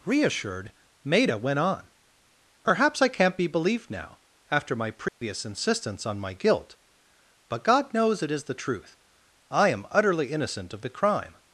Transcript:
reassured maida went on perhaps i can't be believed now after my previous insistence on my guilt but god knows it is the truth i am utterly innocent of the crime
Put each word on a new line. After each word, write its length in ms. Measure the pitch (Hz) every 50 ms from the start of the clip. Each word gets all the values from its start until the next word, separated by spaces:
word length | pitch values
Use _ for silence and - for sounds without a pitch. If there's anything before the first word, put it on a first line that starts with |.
| _
reassured 640 | 175 254 294 302 160 - - - 104 92 95 92 107 _ _ _ _ _ _ _
maida 340 | 135 165 208 262 170 120
went 220 | 101 113 135 139 143
on 280 | 160 190 180 - - - _ _ _ _ _ _ _ _ _ _ _ _ _ _ _
perhaps 380 | - 185 196 269 302 302 -
i 60 | 277
can't 300 | 254 - - 185 185 180
be 120 | - 175 165
believed 420 | 147 170 160 190 233 226 - _
now 280 | - 90 76 - - _ _ _ _ _ _ _
after 240 | 147 147 - - 135
my 160 | 113 113 110
previous 540 | - - - - _ _ 120 107 95 - -
insistence 640 | 113 101 - - 220 226 - - 117 101 - -
on 140 | 113 104 101
my 140 | 98 95 95
guilt 420 | 92 - 214 190 98 - - - _ _ _ _ _ _ _ _ _ _ _ _ _ _ _
but 160 | 117 117 -
god 280 | 220 240 277 269 -
knows 300 | - 226 226 220 220 175
it 100 | 165 143
is 120 | 151 143 -
the 100 | - 123
truth 420 | - - - 120 90 - - - _ _ _ _ _ _ _ _ _ _ _
i 180 | 131 156 202 190
am 180 | 127 98 101 -
utterly 420 | - 190 214 202 175 160 147 113
innocent 400 | 151 156 131 - - 104 92 90
of 80 | - 98
the 100 | - 127
crime 460 | - - - 208 202 127 - - - - _ _